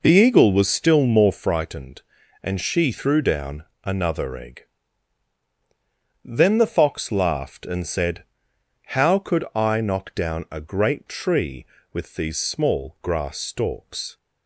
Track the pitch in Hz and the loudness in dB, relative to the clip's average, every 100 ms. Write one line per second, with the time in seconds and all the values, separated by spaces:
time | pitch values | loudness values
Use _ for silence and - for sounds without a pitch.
0 | - 180 240 226 110 95 98 - 165 156 | 6 6 6 6 6 4 2 0 2 4
1 | 127 110 104 - 98 82 80 76 67 69 | 4 4 4 2 -2 -2 -4 -10 -14 -18
2 | _ _ _ _ 87 95 - 180 156 - | _ _ _ _ -6 -6 -2 -2 -2 -2
3 | 135 151 110 76 69 73 - _ - 95 | -2 0 0 -2 -6 -12 -14 _ -6 -2
4 | 87 80 67 64 60 62 _ _ _ _ | -2 -2 -6 -8 -14 -20 _ _ _ _
5 | _ _ _ _ _ _ _ _ _ _ | _ _ _ _ _ _ _ _ _ _
6 | _ _ - 117 180 220 226 - 147 - | _ _ -8 2 4 4 2 4 2 0
7 | - 101 90 71 67 - - 90 85 - | -4 0 0 0 -6 -14 -6 -6 -4 -2
8 | 87 82 _ _ _ _ _ _ - 131 | -4 -4 _ _ _ _ _ _ -8 0
9 | 147 196 - 165 - 110 110 110 107 95 | 2 2 0 -4 -2 -2 0 0 -2 -4
10 | - - 82 80 - 78 76 95 107 147 | -6 -6 -4 -4 -8 -12 -8 -2 0 -2
11 | - - - 165 78 64 - _ _ 87 | -10 -8 -2 0 -2 -10 -18 _ _ -10
12 | - - 80 78 - - 151 78 69 _ | -8 -6 -6 -4 -8 -2 -2 -2 -6 _
13 | 90 82 71 - - - 104 60 _ - | -4 -4 -4 -10 -12 -6 -6 -6 _ -14
14 | - - _ _ | -14 -18 _ _